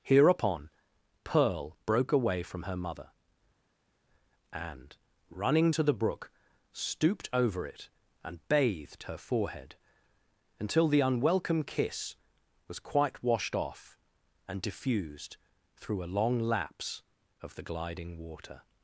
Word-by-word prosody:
Hereupon, 130 - +6 0.5
Pearl 80 - +2
broke 120 +4 +2
away 115 - +3
from 90 -1 -9
her 90 0 -5
mother, 90 -2 -7 1.4
and, 80 -6 -10 0.3
running 150 - +3
to 155 0 +2
the 145 -1 +4
brook, 105 - -2 0.4
stooped 165 +7 0
over 120 -8 +1
it, - - -13 0.3
and 85 -1 -11
bathed 120 - +1
her - - -8
forehead, - - -3 0.8
until 160 +11 +3
the 145 -1 +5
unwelcome 155 +6 +2
kiss - - -3 0.5
was - - -8
quite 145 -3 0
washed 120 -3 +1
off - - -5 0.5
and 100 -1 -6
diffused 95 - -4 0.4
through 100 -4 -4
a 90 +2 -7
long 115 +4 +2
lapse 115 -7 -2 0.4
of - - -12
the - - -10
gliding 85 +1 -7
water. 80 -1 -13
110 Hz, 120 wpm, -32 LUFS, 85-140 Hz, 1.4 s, Hereupon